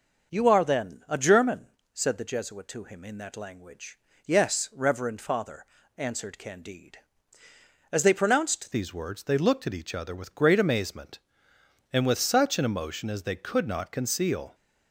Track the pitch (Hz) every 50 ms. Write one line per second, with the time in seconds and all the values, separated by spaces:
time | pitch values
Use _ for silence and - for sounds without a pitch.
0 | _ _ _ _ _ _ 170 202 233 240 214 196 170 139 143 123 104 90 - -
1 | _ - 151 143 131 160 202 226 254 247 - - - _ _ _ _ _ _ -
2 | - 143 113 - 113 - 127 117 104 - 107 98 95 - - 92 - - 104 85
3 | 87 104 107 104 101 98 - 110 104 95 92 90 90 87 - _ - - - _
4 | _ _ _ _ _ - 156 202 175 - - - - - - 156 131 139 139 123
5 | 123 120 110 104 - - 135 117 107 - 73 - - _ _ _ _ _ _ -
6 | 143 123 113 - - 101 90 _ - 110 95 90 82 101 95 85 76 73 - -
7 | _ _ _ _ _ _ _ _ - - - _ _ _ _ _ _ _ - 160
8 | 143 196 190 - 196 202 247 285 320 302 - - - - - 117 92 - - 85
9 | 80 85 101 - - - 139 139 160 233 269 - - 123 101 85 82 - - 90
10 | 82 87 90 92 92 - _ - 151 156 180 208 208 160 120 107 95 - - 78
11 | 71 _ - - _ _ _ _ _ _ _ _ _ _ _ _ _ _ - 131
12 | 127 131 120 - - - - 254 285 277 - - 143 117 104 90 80 80 - -
13 | - 110 104 101 - 104 95 - - - - 254 190 120 92 82 - _ - 131
14 | 127 117 - - 185 185 127 80 69 65 _ _ _ _ _ _ _ _